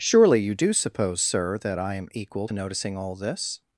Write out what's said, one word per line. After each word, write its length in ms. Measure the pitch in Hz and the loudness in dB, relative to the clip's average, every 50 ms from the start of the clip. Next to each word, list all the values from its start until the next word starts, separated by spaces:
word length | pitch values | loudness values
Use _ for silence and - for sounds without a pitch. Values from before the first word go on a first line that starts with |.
| - | 0
Surely 380 | - - 226 226 190 131 110 | 6 6 8 8 8 6 4
you 140 | 101 101 104 | 2 0 0
do 180 | 98 160 208 214 | 0 0 0 2
suppose, 480 | - - 151 - - 107 92 90 - | 0 -2 -2 -2 -2 -2 -2 0 -2
sir, 380 | - - - 98 87 90 98 107 | -2 0 0 0 0 0 -4 -4
that 180 | - 104 92 | -4 -4 -2
I 160 | 87 92 98 98 | -2 -4 -4 -6
am 140 | 95 92 - | -6 -8 -8
equal 360 | - 117 101 _ - 101 | -10 -10 -10 _ -6 -6
to 120 | 104 110 | -6 -4
noticing 460 | 110 101 95 98 95 - - 104 98 | -4 -6 -6 -6 -6 -6 -6 -6 -6
all 160 | 95 95 95 92 | -6 -6 -8 -8
this? 460 | 95 98 110 170 - - - - - _ _ _ | -6 -6 -6 -6 -6 -8 -10 -10 -12 _ _ _